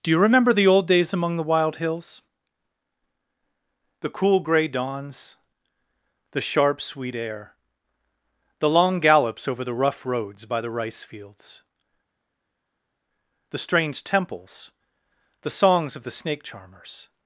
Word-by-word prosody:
Do 165 - -4
you 160 - +4
remember 240 +6 +6
the 205 -4 +4
old 190 -1 +5
days 175 -1 +3
among 170 -2 -2
the 165 - -3
wild 160 -1 +1
hills? 165 +1 -6 1.8
The - - -5
cool 195 0 +2
grey 160 -2 +1
dawns... 135 +1 -7 0.9
the - - -4
sharp 145 0 +1
sweet 125 -5 -6
air... 110 -2 -9 1.1
the 150 - +3
long 175 +3 +3
gallops 150 -6 +4
over 130 -1 -4
the 125 - -6
rough 135 +3 -2
roads 110 -4 -6
by 115 0 -4
the 115 0 -8
rice 115 -1 -6
fields... 100 -1 -16 1.9
the - - -7
strange 160 -6 +1
temples... 180 - -4 0.7
the - - -6
songs 175 -6 +2
of 130 - -14
the 125 - -8
snake 150 -2 -4
charmers? 95 -2 -12
150 Hz, 130 wpm, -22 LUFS, 120-170 Hz, 1.9 s, remember